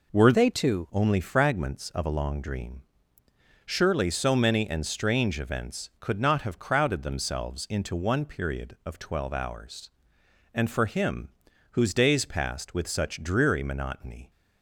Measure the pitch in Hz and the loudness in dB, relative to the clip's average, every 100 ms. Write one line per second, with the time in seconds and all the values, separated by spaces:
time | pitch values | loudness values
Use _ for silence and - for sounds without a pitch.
0 | _ 104 117 131 240 - 147 95 82 98 | _ 8 8 8 4 4 0 0 -2 2
1 | 107 101 - 131 147 104 67 67 - - | 4 2 2 2 2 0 -4 -6 -6 -4
2 | 78 76 71 71 69 65 60 64 _ _ | -2 -2 -2 -4 -6 -8 -8 -12 _ _
3 | _ _ _ _ _ _ - - 180 175 | _ _ _ _ _ _ -10 2 2 4
4 | 90 - 135 131 117 110 110 - - - | 0 2 2 4 4 2 0 -4 -4 -2
5 | 107 123 117 76 64 65 60 - - _ | 0 0 0 -2 -6 -6 -8 -12 -16 _
6 | - 101 135 147 - - - 131 151 85 | -6 -2 0 0 -2 -10 -2 0 0 -2
7 | 67 67 - 65 60 - - 104 95 87 | -4 -4 -4 -4 -6 -10 -6 -4 -2 -4
8 | 95 135 147 - 87 64 60 - - - | 0 -2 -4 -6 -4 -4 -8 -12 -12 -12
9 | - 76 67 67 64 57 53 - - _ | -6 -6 -4 -6 -6 -10 -16 -18 -18 _
10 | _ _ _ _ _ 113 113 - 110 185 | _ _ _ _ _ -2 -2 0 0 0
11 | 185 60 60 _ _ _ _ - 117 - | -2 -4 -12 _ _ _ _ 0 2 4
12 | 131 147 - - 65 64 - 87 - - | 4 4 0 -2 -2 -4 -6 -4 -4 -2
13 | 78 - 78 101 147 82 69 69 67 - | -4 -4 -2 2 4 2 -2 -4 -6 -8
14 | - 57 64 _ _ _ | -12 -14 -18 _ _ _